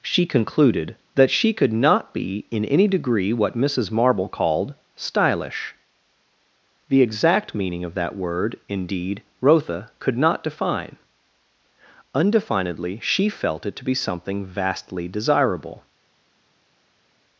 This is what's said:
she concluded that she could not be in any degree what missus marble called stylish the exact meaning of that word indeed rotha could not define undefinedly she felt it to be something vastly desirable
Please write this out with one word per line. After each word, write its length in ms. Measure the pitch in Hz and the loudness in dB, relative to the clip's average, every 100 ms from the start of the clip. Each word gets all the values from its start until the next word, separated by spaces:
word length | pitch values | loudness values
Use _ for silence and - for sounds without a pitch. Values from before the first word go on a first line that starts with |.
she 240 | - 190 | 0 0
concluded 680 | 175 127 110 - 139 87 78 - _ | 2 2 2 4 4 4 -4 -10 _
that 160 | - 135 | 4 4
she 220 | - 220 | 4 0
could 200 | 220 123 | 2 0
not 400 | 110 139 185 - | 4 4 2 0
be 320 | 104 95 98 - | -6 -4 -6 -4
in 140 | 110 | -4
any 220 | 104 151 202 | 2 4 4
degree 460 | 185 135 113 95 | 2 0 0 0
what 220 | 117 101 | 0 0
missus 360 | 117 139 - 98 | 0 0 0 -2
marble 380 | 110 127 104 95 | 2 2 2 -2
called 440 | - 85 78 113 143 _ | -2 0 0 -4 -10 _
stylish 800 | - - 214 165 92 73 - - - _ _ _ _ _ _ _ _ _ _ _ | -14 -6 0 0 0 -4 -8 -12 -14 _ _ _ _ _ _ _ _ _ _ _
the 140 | 135 | 4
exact 500 | 120 107 160 196 - | 4 4 2 2 -2
meaning 300 | 107 92 87 | -4 -4 -4
of 100 | 87 | -6
that 240 | 92 85 101 | -4 -4 -4
word 420 | 90 87 107 110 - | -4 -2 -4 -6 -8
indeed 540 | 101 90 95 90 98 _ _ | -6 -4 -4 -4 -6 _ _
rotha 500 | 131 160 - 85 110 _ | 4 4 2 -8 -8 _
could 180 | - 120 | -2 2
not 260 | 160 - | 0 0
define 540 | 156 - 196 110 - - _ _ _ _ _ _ _ _ - - _ | -6 -6 -4 -4 -6 -16 _ _ _ _ _ _ _ _ -20 -20 _
undefinedly 840 | 131 190 208 - 101 90 85 90 107 | 0 2 2 0 -2 -2 -4 -6 -6
she 300 | - - 202 | -4 0 -2
felt 340 | - 90 80 | 0 -4 -2
it 120 | 104 | -6
to 100 | - | -6
be 80 | 127 | -4
something 500 | 127 - 87 - 101 | -2 -2 -4 -4 -6
vastly 640 | 95 92 95 92 - 92 87 | -6 -4 -2 -4 -8 -8 -6
desirable 760 | 104 117 147 127 87 80 - _ _ _ _ _ _ _ _ _ _ _ _ _ _ _ | -4 0 2 2 -2 -8 -14 _ _ _ _ _ _ _ _ _ _ _ _ _ _ _